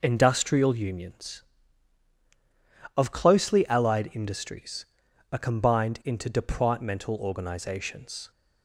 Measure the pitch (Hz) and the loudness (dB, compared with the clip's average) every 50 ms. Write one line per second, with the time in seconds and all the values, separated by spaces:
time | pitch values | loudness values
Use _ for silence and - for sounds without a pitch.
0 | - 131 120 113 131 127 131 - - - 151 139 135 135 123 117 104 95 92 87 | 2 0 4 6 6 6 6 2 -2 0 2 4 4 2 2 0 -4 -6 -6 -8
1 | 90 92 - _ - - - - _ _ _ _ _ _ _ _ _ _ _ _ | -10 -12 -16 _ -16 -16 -16 -16 _ _ _ _ _ _ _ _ _ _ _ _
2 | _ _ _ _ _ _ _ _ _ _ _ _ _ _ _ _ - - _ - | _ _ _ _ _ _ _ _ _ _ _ _ _ _ _ _ -20 -4 _ 0
3 | 135 - - - - 175 196 196 - - 214 202 - - 120 123 120 110 110 107 | 0 0 -2 4 6 6 6 6 4 2 2 2 2 4 2 2 2 2 2 0
4 | 104 - - 113 107 101 101 - - - - - _ - - - - _ _ _ | -2 -4 -6 -6 -6 -6 -6 -8 -10 -12 -14 -16 _ -14 -16 -16 -16 _ _ _
5 | _ _ _ _ _ _ - 127 - 123 117 110 104 120 117 113 110 113 113 - | _ _ _ _ _ _ -8 -4 -2 -2 -2 2 4 4 4 4 2 -2 -4 -6
6 | _ 139 120 110 - 131 110 123 - - - - 123 117 120 113 117 107 98 95 | _ -6 -6 -4 -6 -2 -2 -2 -2 -2 -2 0 2 0 0 0 -4 -6 -6 -6
7 | - - 110 104 101 98 92 95 92 87 87 87 - - 95 98 - - - - | -4 -6 -6 -4 -4 -6 -4 -4 -6 -6 -8 -8 -6 -8 -8 -6 -8 -10 -12 -12
8 | 123 - - - - - _ _ _ _ _ _ | -16 -14 -14 -14 -14 -16 _ _ _ _ _ _